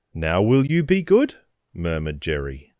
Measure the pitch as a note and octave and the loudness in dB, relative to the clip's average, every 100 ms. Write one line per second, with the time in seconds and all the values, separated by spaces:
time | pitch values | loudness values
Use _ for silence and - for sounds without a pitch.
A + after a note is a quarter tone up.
0 | _ D#2+ D#2+ F2 A2 C3 C#3 E3 D3 - | _ -6 -2 0 4 2 2 -2 2 0
1 | E3+ G#3 D4 - _ _ _ - E2+ D#2+ | 4 2 2 -4 _ _ _ -6 -4 -2
2 | D#2 C#2+ - D2 C#2 C2+ - | -4 -6 -4 -4 -6 -12 -16